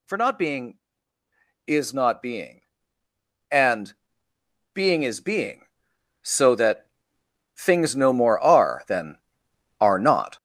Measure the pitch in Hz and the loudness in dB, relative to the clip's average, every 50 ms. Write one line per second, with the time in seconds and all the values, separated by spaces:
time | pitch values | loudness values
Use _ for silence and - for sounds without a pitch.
0 | _ _ 196 196 233 262 262 - 180 156 143 135 123 117 - _ _ _ _ _ | _ _ -4 -2 -2 -2 -2 -4 -6 -6 -6 -8 -10 -14 -18 _ _ _ _ _
1 | _ _ _ _ _ _ _ _ _ _ _ _ _ - 151 151 131 - 131 135 | _ _ _ _ _ _ _ _ _ _ _ _ _ -2 -2 -2 -2 -4 -4 0
2 | 127 120 110 - - 123 120 104 76 58 58 _ _ _ _ _ _ _ _ _ | 0 0 0 -2 -8 -10 -10 -10 -12 -14 -18 _ _ _ _ _ _ _ _ _
3 | _ _ _ _ _ _ _ _ _ _ 143 139 135 127 117 107 101 92 - _ | _ _ _ _ _ _ _ _ _ _ 0 2 2 2 0 -2 -8 -16 -18 _
4 | _ _ _ _ _ _ _ _ _ _ _ _ _ _ _ 196 190 190 175 160 | _ _ _ _ _ _ _ _ _ _ _ _ _ _ _ -2 0 0 0 0
5 | 143 123 110 - _ 170 214 196 123 101 - _ _ _ _ _ _ _ _ _ | -2 -4 -6 -8 _ -6 -4 -4 -6 -6 -10 _ _ _ _ _ _ _ _ _
6 | _ _ _ _ _ - - - 139 127 120 104 117 110 - - _ _ _ _ | _ _ _ _ _ -8 -2 2 4 2 4 4 0 0 0 -2 _ _ _ _
7 | _ _ _ _ _ _ _ _ _ _ _ - - - 180 175 160 147 120 139 | _ _ _ _ _ _ _ _ _ _ _ -4 0 0 2 2 0 -2 -2 0
8 | 135 135 131 123 120 117 110 - 135 151 170 139 98 69 60 65 - - 101 90 | 0 2 2 2 2 2 2 2 4 4 6 6 4 2 -4 -10 -8 -6 -6 -6
9 | 80 78 73 _ _ _ _ _ _ _ _ _ _ _ _ _ 107 101 98 92 | -6 -10 -18 _ _ _ _ _ _ _ _ _ _ _ _ _ 2 2 2 2
10 | 107 147 135 71 50 - - _ | 2 2 2 0 -2 -8 -14 _